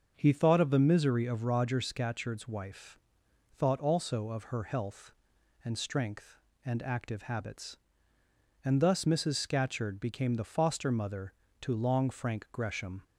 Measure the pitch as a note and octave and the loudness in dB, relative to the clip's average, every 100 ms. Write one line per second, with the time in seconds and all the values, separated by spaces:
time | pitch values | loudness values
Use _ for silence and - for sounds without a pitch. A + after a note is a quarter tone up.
0 | _ _ D3 C3+ D#3+ E3+ D3+ C#3 C#3 F3 | _ _ 4 6 6 6 6 6 6 6
1 | C#3+ A#2+ A#2+ A2+ A#2 A#2+ B2 B2+ - - | 4 2 0 -2 0 0 2 -2 -4 -4
2 | A#2+ A#2+ B2 A2 - G#2+ F#2+ - - - | -4 -4 -6 -8 -8 -8 -8 -14 -20 -20
3 | _ _ _ _ _ _ C3+ C3+ D3 E3+ | _ _ _ _ _ _ 0 2 0 0
4 | - A#2 G#2+ A2+ - A#2+ G2+ C3+ G2+ - | 0 -4 -4 -8 -6 -6 -2 -4 -4 -10
5 | - _ _ _ _ _ A#2+ A2+ - D3 | -20 _ _ _ _ _ -8 -6 -2 -2
6 | A2+ G#2 - - _ _ B2+ A#2 C3 B2 | -2 -6 -16 -20 _ _ -6 -4 -2 -6
7 | - G#2+ - A#2 G#2 G#2+ - - _ _ | -4 -8 -4 -6 -6 -14 -16 -18 _ _
8 | _ _ _ _ _ _ C3+ C3+ E3+ F#3+ | _ _ _ _ _ _ 0 4 4 4
9 | D#3 C#3+ D#3 C#3 - C#3 C3 - G#2+ G2 | 2 2 0 -4 -2 0 0 -2 -6 -4
10 | A#2+ - B2+ A#2 - - D#3+ - C#3+ A#2 | -8 -2 -2 -2 -2 0 0 0 -2 0
11 | G#2 G2 F#2+ _ _ _ - A2 A#2+ C3 | -2 -6 -10 _ _ _ -4 0 2 2
12 | C3 - B2 A2 - - A2 - F#2+ F#2 | 0 -2 -4 -4 -6 -6 -4 -4 -8 -10
13 | _ | _